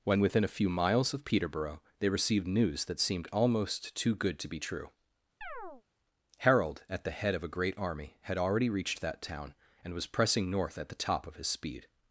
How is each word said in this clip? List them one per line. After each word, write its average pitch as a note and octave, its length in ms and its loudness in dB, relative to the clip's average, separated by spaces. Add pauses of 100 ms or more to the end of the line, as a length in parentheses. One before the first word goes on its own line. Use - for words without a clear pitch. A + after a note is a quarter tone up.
When G2 160 4
within G2+ 240 6
a - 140 -4
few G2+ 120 4
miles F2+ 440 4
of C#3 120 -6
Peterborough D#2+ 560 0 (180)
they G2+ 100 2
received G2 380 2
news F#2 380 2
that E2 140 -6
seemed F2+ 320 0
almost A2 640 2
too A2+ 220 2
good F2+ 240 -2
to - 80 -8
be D#2 120 -6
true. D2+ 320 -8 (1500)
Harold G#2 500 2
at F#2 160 -6
the F2 60 -2
head G2+ 240 -2
of E2 80 -4
a D#2 100 -8
great F2+ 240 -2
army D2+ 460 -8
had F#2 140 -4
already G2+ 320 2
reached G2 320 -2
that E2 200 -6
town, D2 340 -10 (300)
and F2+ 80 -6
was F2 140 -4
pressing A2 440 2
north F#2 260 -2
at D#2+ 120 -8
the - 60 -10
top - 300 -2
of - 120 -14
his - 100 -6
speed. - 400 -6 (240)